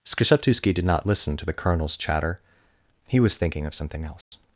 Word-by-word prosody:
Skshetuski 120 -5 +3
did 90 0 -3
not 90 +1 0
listen 100 -8 +1
to - - -11
the - - -4
Colonel's 80 -3 -2
chatter; 80 +3 -2 0.7
he 130 - +1
was 115 -4 +4
thinking 75 -3 -4
of 75 - -5
something 75 +1 -6
else. 80 - -15
85 Hz, 185 wpm, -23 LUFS, 75-105 Hz, 0.7 s, was